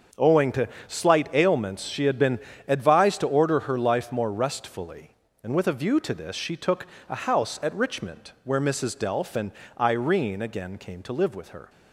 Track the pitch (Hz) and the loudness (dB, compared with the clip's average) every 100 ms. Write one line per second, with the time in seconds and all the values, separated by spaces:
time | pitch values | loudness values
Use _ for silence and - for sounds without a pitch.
0 | _ - 139 160 135 131 117 - - - | _ 2 6 6 4 0 -4 -6 -14 0
1 | 170 160 143 135 185 143 101 95 - - | 4 4 4 2 4 2 -2 -6 -10 0
2 | 139 127 135 120 - - - 139 131 156 | 0 2 2 2 -6 -18 -2 2 6 6
3 | 202 - 139 139 160 151 - 127 120 120 | 4 2 2 4 4 2 0 0 2 2
4 | 117 123 113 101 131 - - - 85 73 | 0 -4 -2 -2 -2 -4 -12 -12 -12 -14
5 | 76 _ _ _ 107 147 185 135 170 302 | -20 _ _ _ -4 0 0 -2 0 0
6 | - 90 80 - - 170 - 180 - - | -2 -8 -6 -8 -8 -4 -2 -2 -4 -20
7 | - 127 - 220 110 - 151 170 254 - | -12 -8 0 0 0 -4 -6 -4 -6 -6
8 | 95 78 - _ 127 135 143 135 123 - | -12 -12 -20 _ -2 0 0 0 -4 -4
9 | 101 110 185 123 104 - - - 120 117 | -4 -2 -4 -6 -6 -10 -20 0 2 2
10 | 131 190 117 95 113 104 90 98 - 90 | 0 0 0 -4 -6 -8 -8 -12 -12 -14
11 | 95 123 185 95 82 82 58 _ _ | -8 -4 -2 -4 -14 -18 -20 _ _